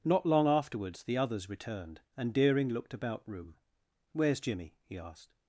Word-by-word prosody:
Not 180 +3 +3
long 155 -2 +6
afterwards 125 - 0
the 120 +2 -2
others 110 -7 -1
returned 100 -6 -9 0.2
and 120 -3 -3
Deering 135 0 +5
looked 120 0 -5
about 115 -3 -6
room. 85 -7 -12 0.6
"Where's 150 -4 +2
Jimmy?" 90 - -6
he 95 - -11
asked. 85 -1 -15
120 Hz, 165 wpm, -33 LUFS, 95-140 Hz, 0.6 s, long